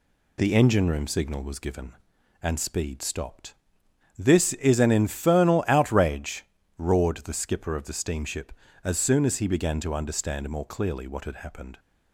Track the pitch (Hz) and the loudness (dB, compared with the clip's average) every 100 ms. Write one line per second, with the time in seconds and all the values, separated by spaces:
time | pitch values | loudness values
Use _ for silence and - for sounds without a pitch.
0 | _ _ _ - 101 107 123 110 90 76 | _ _ _ -2 2 6 6 4 2 0
1 | 73 - 73 71 69 67 73 69 65 - | -2 -4 -4 -6 -8 -10 -10 -10 -14 -18
2 | _ _ _ _ 85 80 - 92 73 67 | _ _ _ _ -4 -4 -4 -4 -6 -8
3 | - - 65 - - _ _ _ _ _ | -8 -8 -10 -12 -20 _ _ _ _ _
4 | _ - 98 175 - - 135 120 120 110 | _ 0 6 6 6 0 2 4 6 4
5 | 107 - 165 175 175 170 - 143 147 107 | 2 0 2 4 6 2 4 2 4 4
6 | 85 71 71 - _ _ _ - 82 92 | 4 0 -8 -12 _ _ _ -6 2 2
7 | 85 80 - - - 90 - 78 71 76 | 2 -2 -8 -8 -6 -6 -4 -6 -8 -8
8 | - 80 76 - 71 - _ _ 98 85 | -6 -6 -6 -10 -12 -20 _ _ -4 -2
9 | - 135 139 - 101 90 82 78 80 76 | 2 2 2 0 -2 0 0 -2 -4 -6
10 | 76 - - 71 71 76 71 - 101 67 | -4 -6 -6 -6 -6 -8 -10 -4 -4 -4
11 | 65 69 - 71 73 - 65 65 _ _ | -8 -10 -10 -12 -14 -14 -16 -18 _ _
12 | _ | _